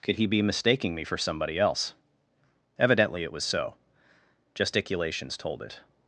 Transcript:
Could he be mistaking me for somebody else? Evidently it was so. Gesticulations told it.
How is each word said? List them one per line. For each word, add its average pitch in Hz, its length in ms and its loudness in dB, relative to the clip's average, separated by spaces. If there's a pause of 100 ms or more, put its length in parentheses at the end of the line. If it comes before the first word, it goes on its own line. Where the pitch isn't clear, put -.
Could 104 140 0
he 110 100 2
be 104 160 2
mistaking 104 540 2
me 80 80 -6
for 85 140 -4
somebody 78 420 -4
else? - 340 2 (840)
Evidently 107 440 4
it 76 100 -6
was 76 120 -6
so. - 320 -2 (800)
Gesticulations 90 840 -2
told 78 240 -6
it. - 200 -14 (260)